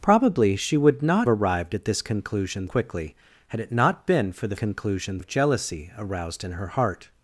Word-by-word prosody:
Probably 200 - +5
she 130 +10 +1
would 145 0 +5
not 155 -6 +4
arrived 90 -7 +1
at - - -4
this - - 0
conclusion 100 -3 -4
quickly, 90 - -4 0.3
had 115 - -5
it 115 - -9
not 120 +10 +3
been 150 - +2
for 110 - -6
the 100 -2 -6
conclusion 100 -2 -4
of 90 0 -12
jealousy 110 - 0
aroused 90 -4 -7
in 90 - -7
her 95 +1 -8
heart. - - -2
100 Hz, 180 wpm, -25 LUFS, 90-125 Hz, 0.3 s, Probably